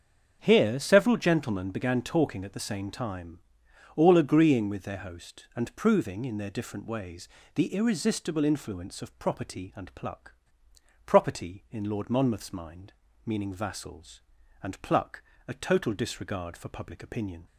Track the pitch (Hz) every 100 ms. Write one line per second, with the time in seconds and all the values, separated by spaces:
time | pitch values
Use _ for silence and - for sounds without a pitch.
0 | _ _ _ _ - 220 107 127 - 196
1 | 226 226 175 165 131 95 95 107 127 127
2 | - 170 143 101 98 - - 101 98 -
3 | 117 92 85 82 _ _ _ _ - -
4 | 170 175 139 151 160 127 101 101 104 98
5 | 92 87 - - - - 120 - 220 208
6 | 110 92 131 104 101 107 - 101 104 110
7 | 92 87 - - - - 185 185 233 170
8 | 226 - - 160 147 147 - 90 92 -
9 | 120 _ - - 120 - 92 - 90 -
10 | 117 - - _ _ _ _ - _ _
11 | - 196 147 - 87 98 _ 113 104 104
12 | 104 123 135 104 - 92 82 85 98 _
13 | _ _ - 107 98 92 104 - 80 78
14 | - - _ _ _ _ 98 - - 147
15 | - - _ _ - 123 - 185 123 101
16 | 113 - 98 98 85 - - - 104 90
17 | - 123 101 85 85